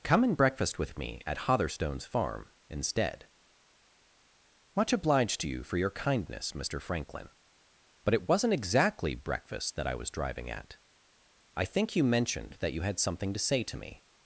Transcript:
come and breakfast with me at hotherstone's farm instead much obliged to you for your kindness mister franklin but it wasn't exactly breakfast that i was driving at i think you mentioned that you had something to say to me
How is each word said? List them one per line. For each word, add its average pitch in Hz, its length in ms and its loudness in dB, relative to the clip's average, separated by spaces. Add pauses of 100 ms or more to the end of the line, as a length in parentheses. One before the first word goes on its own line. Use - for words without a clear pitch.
come 190 200 6
and 233 120 4
breakfast 131 440 2
with - 180 -2
me 58 300 -6
at 76 180 -4
hotherstone's 82 600 0
farm 53 420 -4 (200)
instead - 580 -2 (1500)
much 220 160 2
obliged 143 500 4
to 76 80 0
you 64 140 -4
for - 140 -2
your 92 140 2
kindness 107 640 -2
mister 69 240 -4
franklin - 500 -6 (720)
but 208 120 4
it 180 120 0
wasn't 208 260 4
exactly 120 600 2
breakfast - 600 -6
that 67 120 -2
i 64 80 -2
was 60 140 -8
driving 62 400 -4
at 53 280 -12 (800)
i 95 100 0
think 214 300 0
you 165 80 4
mentioned 120 560 0
that 78 140 0
you 80 80 -2
had 95 180 -2
something 95 340 -2
to 95 60 -4
say 131 240 0
to - 140 -8
me - 280 -12 (200)